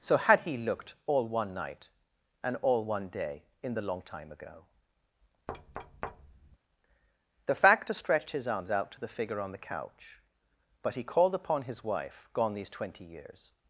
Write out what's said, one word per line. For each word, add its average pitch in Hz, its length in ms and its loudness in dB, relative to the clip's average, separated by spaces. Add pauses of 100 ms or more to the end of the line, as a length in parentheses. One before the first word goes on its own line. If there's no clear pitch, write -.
So 156 140 4
had - 240 8
he 147 160 -4
looked 113 380 -4 (100)
all 135 220 2
one 110 260 -2
night 76 360 -8 (540)
and 127 200 -2
all 127 200 4
one 101 260 -2
day 78 340 -4 (180)
in 123 140 -4
the 110 80 -2
long 92 200 -4
time 76 300 -12
ago. 82 320 -16 (2750)
The 185 100 2
Factor 214 380 6
stretched - 380 0
his 127 160 -4
arms 101 240 -2
out 101 220 0
to - 80 -16
the 113 140 -10
figure 107 240 -2
on 98 120 -4
the - 180 -12
couch, - 540 -10 (580)
but 113 140 -2
he 127 80 -6
called 185 320 4
upon 156 280 -2
his 117 220 -10
wife, 85 480 -6
gone 110 220 0
these 101 160 -8
twenty 95 340 -10
years. 82 460 -18 (180)